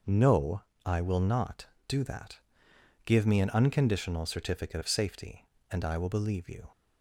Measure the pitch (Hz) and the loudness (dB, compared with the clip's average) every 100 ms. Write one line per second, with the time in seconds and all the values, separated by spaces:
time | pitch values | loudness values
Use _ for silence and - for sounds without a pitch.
0 | - 101 131 92 71 92 _ _ - 87 | 0 4 6 4 2 -6 _ _ -2 -2
1 | 87 90 92 123 101 - - _ - 135 | 0 0 2 0 -4 -10 -20 _ -6 -6
2 | 127 - - - _ _ _ _ _ _ | -4 -10 -14 -20 _ _ _ _ _ _
3 | - 113 107 104 95 107 135 147 131 95 | 2 4 6 4 4 4 4 4 2 0
4 | - 85 82 87 - 87 - 82 - - | -2 -4 -4 -6 -6 -6 -6 -6 -4 -2
5 | 101 - - - _ _ _ 95 80 80 | -2 -6 -16 -16 _ _ _ -6 -4 -4
6 | 90 107 107 95 - - - _ _ _ | -2 -2 -2 -4 -8 -16 -16 _ _ _